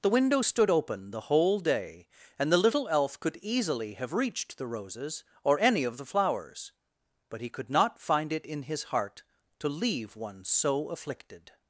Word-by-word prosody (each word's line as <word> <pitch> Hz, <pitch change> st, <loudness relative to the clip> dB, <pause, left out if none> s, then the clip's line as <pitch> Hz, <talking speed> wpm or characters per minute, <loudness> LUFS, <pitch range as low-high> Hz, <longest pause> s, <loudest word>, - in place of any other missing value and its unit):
The 200 Hz, -, +4 dB
window 265 Hz, +4 st, +4 dB
stood 220 Hz, -4 st, +4 dB
open 105 Hz, -, 0 dB
the 110 Hz, +1 st, -8 dB
whole 165 Hz, -, +4 dB
day, 90 Hz, -, -2 dB, 0.3 s
and 145 Hz, +4 st, +1 dB
the -, -, +9 dB
little 230 Hz, +9 st, +4 dB
elf 140 Hz, -3 st, +1 dB
could 160 Hz, -, -3 dB
easily 200 Hz, -, -2 dB
have 125 Hz, +2 st, -7 dB
reached 250 Hz, 0 st, -2 dB
the 130 Hz, -, -7 dB
roses, 115 Hz, +7 st, -7 dB, 0.2 s
or 140 Hz, +1 st, +4 dB
any 225 Hz, -, +5 dB
of 120 Hz, -1 st, -3 dB
the 140 Hz, +1 st, -11 dB
flowers; 200 Hz, +2 st, -2 dB, 0.6 s
but 115 Hz, -, -10 dB
he 120 Hz, -, -6 dB
could 130 Hz, +2 st, -10 dB
not 185 Hz, -, +3 dB
find 155 Hz, 0 st, 0 dB
it 155 Hz, -, -3 dB
in 150 Hz, -2 st, -7 dB
his 155 Hz, +2 st, -4 dB
heart -, -, -3 dB, 0.4 s
to 150 Hz, -, -1 dB
leave 145 Hz, -, -3 dB
one 105 Hz, -4 st, -11 dB
so 140 Hz, +8 st, +2 dB
afflicted. -, -, -11 dB
150 Hz, 185 wpm, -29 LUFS, 120-200 Hz, 0.6 s, the